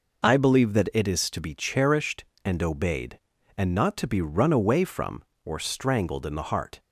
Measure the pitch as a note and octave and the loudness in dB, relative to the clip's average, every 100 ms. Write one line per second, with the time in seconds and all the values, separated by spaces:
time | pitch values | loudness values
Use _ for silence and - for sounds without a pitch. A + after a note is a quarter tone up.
0 | _ _ - C#3 C3+ C3 A#2 G#2 F2 A2 | _ _ 2 4 6 6 4 2 2 0
1 | G2+ F2 - - D#2+ C#2+ - - C#3 D3+ | 0 -2 -4 -6 -8 -8 -4 0 2 2
2 | - - - _ G2+ F2 E2+ D2 F2+ C#2+ | -2 -10 -14 _ -4 -2 -2 -2 -2 -2
3 | A#1+ - _ _ _ - F#2+ F2 E3+ - | -8 -14 _ _ _ -4 0 2 0 -2
4 | B2 G2 D#2 D#2+ D3 C#3 G2+ D3 F#3 - | -4 -2 0 2 4 4 4 2 0 -4
5 | G1+ - _ _ - D#2 - - C3 B2 | -8 -8 _ _ -10 -8 -8 -4 -2 0
6 | E2+ C#2 D2+ D2+ - G2+ - - _ | -2 -4 -6 -6 -4 -4 -6 -16 _